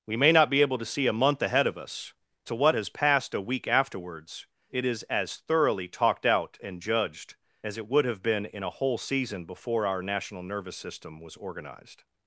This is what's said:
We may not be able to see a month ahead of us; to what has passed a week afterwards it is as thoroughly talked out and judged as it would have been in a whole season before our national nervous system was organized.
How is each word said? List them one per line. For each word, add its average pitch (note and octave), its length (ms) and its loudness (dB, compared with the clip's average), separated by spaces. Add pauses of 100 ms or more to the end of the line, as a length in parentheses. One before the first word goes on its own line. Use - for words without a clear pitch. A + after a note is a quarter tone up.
We A2 120 -4
may C#3 140 6
not D#3+ 180 8
be C#3 120 4
able C3 160 4
to A#2 80 -4
see C3+ 220 0
a A2 60 2
month C3+ 280 4
ahead A#2+ 260 2
of F2 100 -2
us; - 360 -12 (320)
to A#2+ 100 -6
what C#3+ 200 4
has - 140 -2
passed C#3+ 440 0
a G#2+ 80 0
week A#2+ 260 -4
afterwards F2+ 800 -2 (240)
it B2+ 160 -4
is A#2+ 180 -2
as G#2 340 -4
thoroughly B2 500 0
talked - 380 0
out G2+ 360 2
and F#2 200 -8
judged G#2 540 -2 (280)
as G#2+ 140 -6
it A2 100 -8
would C3+ 180 4
have A2 160 -2
been G#2+ 260 2
in G2+ 160 -8
a F#2 60 -2
whole C3 280 -2
season G#2+ 480 -4
before G#2+ 420 -2
our F#2+ 160 -2
national G2 400 -6
nervous F#2 320 -8
system E2 460 -12
was E2 160 -14
organized. E2 680 -14 (240)